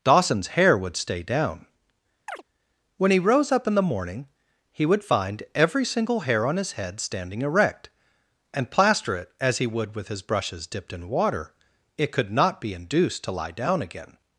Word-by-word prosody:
Dawson's 145 - +5
hair 180 -4 +6
would 90 -4 -6
stay 85 -1 -4
down. - - -2 1.3
When 195 +1 +4
he 190 - +6
rose 270 +9 +4
up 255 -2 +2
in 215 - +1
the 200 - +4
morning 125 - -4 0.4
he 155 - -1
would 205 +5 +3
find 100 - -1
every 165 - +4
single 235 -1 0
hair 120 - +1
on 145 - 0
his 195 -1 -3
head 100 0 -8
standing 100 +2 -6
erect, 145 +1 +2 0.6
and 130 -4 -4
plaster 200 - +4
it 90 0 -10
as 130 -2 +2
he 125 - 0
would 110 -2 -5
with 105 - -8
his 105 -3 -7
brushes 100 -5 -4
dipped 95 +1 -10
in 90 -1 -12
water, - - -1 0.4
it - - -1
could 100 - -1
not 185 +10 +2
be 110 -4 -5
induced 85 -1 -1
to - - -5
lie - - -6
down - - -1
again. - - -12
120 Hz, 185 wpm, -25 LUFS, -, 1.3 s, hair